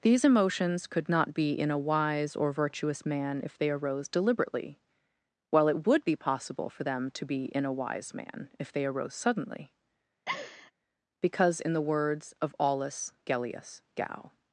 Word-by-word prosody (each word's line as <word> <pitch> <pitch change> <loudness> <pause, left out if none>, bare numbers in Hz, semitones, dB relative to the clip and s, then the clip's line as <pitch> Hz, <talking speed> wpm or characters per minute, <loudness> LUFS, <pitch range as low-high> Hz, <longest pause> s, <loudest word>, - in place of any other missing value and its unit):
These 245 +5 +6
emotions 190 -8 +5
could 165 -3 -2
not 165 -3 +3
be 150 -1 +1
in 150 - 0
a 145 - +1
wise 150 0 +1
or 145 -1 +1
virtuous 150 0 -2
man 140 -2 -2
if 155 - -9
they 150 - +1
arose 140 -1 -2
deliberately: 220 +8 0 0.7
while 155 -1 +7
it 155 +1 +1
would 285 +8 +6
be 160 - +2
possible 135 -3 -3
for - - -7
them 130 -2 -2
to - - -8
be 135 -2 -4
in 140 0 0
a 135 - -1
wise 130 -1 -5
man, - - -11
if - - -9
they 140 -1 -1
arose 135 0 -3
suddenly: 240 +1 -2 1.5
because, 175 -1 +3
in 160 +2 -1
the 160 - +2
words 150 0 -1
of 155 -2 -3
Aulus 140 -1 0
Gellius 120 - -4
Gau. - - -6
150 Hz, 165 wpm, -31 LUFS, 140-165 Hz, 1.5 s, while